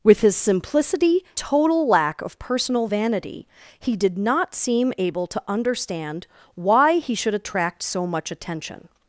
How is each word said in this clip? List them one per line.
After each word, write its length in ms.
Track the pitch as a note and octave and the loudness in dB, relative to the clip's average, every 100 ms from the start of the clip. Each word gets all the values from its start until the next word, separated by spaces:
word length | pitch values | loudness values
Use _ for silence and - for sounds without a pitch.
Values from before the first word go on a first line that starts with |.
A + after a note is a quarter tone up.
With 180 | A3 G#3 | 6 6
his 140 | A3 | 6
simplicity 880 | F#3 - F#3 - D4 - D#4 E4+ F4+ - - | 2 0 0 2 -2 0 0 2 2 -2 -12
total 500 | - C#4+ D#4 E4 C#4+ | -2 2 4 2 4
lack 360 | F3+ D3+ - | 2 2 -4
of 160 | F3+ - | -12 -12
personal 480 | - B3 - A#3+ | -6 -4 -2 -2
vanity, 640 | A3+ G#3 A3+ G#3 - - - - - _ | 0 -2 0 -2 -6 -14 -18 -20 -20 _
he 180 | - G#3 | -4 0
did 200 | G3 F3+ | 0 0
not 380 | G#3 D4 - | 0 0 -2
seem 380 | - - A#3 B3+ - | -4 -2 0 0 0
able 300 | F#3 F3+ F3+ | -4 -2 -6
to 160 | G#3 - | -6 -4
understand 800 | G#3 A#3+ A#3+ - E3 D3+ D#3+ - _ - | -2 -2 -4 -6 -6 -6 -8 -12 _ -20
why 440 | - F3+ A3+ D4 E4+ | -6 2 4 6 2
he 160 | - | 0
should 200 | A3 A3 | -2 -2
attract 480 | G#3 - F#3+ E3+ - | -4 -4 -2 -2 -4
so 240 | - F#3 F3+ | -6 -4 -2
much 240 | D#3+ - | -4 -6
attention. 560 | E3 - E3 - - - _ | -12 -8 -8 -10 -16 -20 _